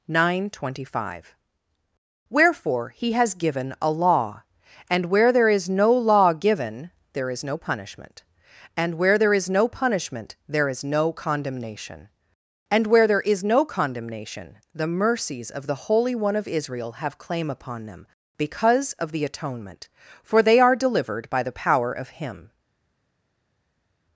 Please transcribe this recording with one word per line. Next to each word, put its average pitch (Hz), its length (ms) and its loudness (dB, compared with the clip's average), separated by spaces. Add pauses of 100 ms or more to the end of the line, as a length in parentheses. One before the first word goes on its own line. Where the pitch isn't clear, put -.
Nine 175 420 0
twenty 131 520 -8
five 87 340 -12 (920)
Wherefore, 208 600 2
he 233 220 -4
has 233 220 0
given 139 480 -4
a 156 100 0
law; 151 520 2 (460)
and 180 180 0
where 208 240 4
there 240 180 4
is 190 200 2
no 202 240 4
law 208 400 4
given 156 580 -2 (220)
there 131 160 -4
is 123 140 -8
no 143 140 -4
punishment; - 680 -10 (520)
and 170 200 -2
where 190 240 4
there 208 140 4
is 185 140 0
no 190 200 2
punishment 190 680 -4 (120)
there 147 220 0
is 131 160 -6
no 151 280 0
condemnation; 127 960 -8 (600)
and 220 160 2
where 226 220 6
there 202 140 2
is 190 200 0
no 233 220 2
condemnation 117 960 -6 (140)
the 156 140 -4
mercies 175 640 -4
of 139 160 -10
the 139 220 -6
Holy 240 260 2
One 208 220 -2
of 208 100 -4
Israel 123 460 -4
have 143 260 -8
claim 165 320 -4
upon 120 360 -10
them, 87 200 -16 (300)
because 233 580 0
of 160 160 -6
the 151 140 -2
atonement; 120 640 -10 (340)
for 220 200 4
they 226 180 8
are 247 160 6
delivered 156 520 -2
by 131 140 0
the 123 160 -6
power 127 320 2
of - 300 -10
him. 104 320 -12 (1600)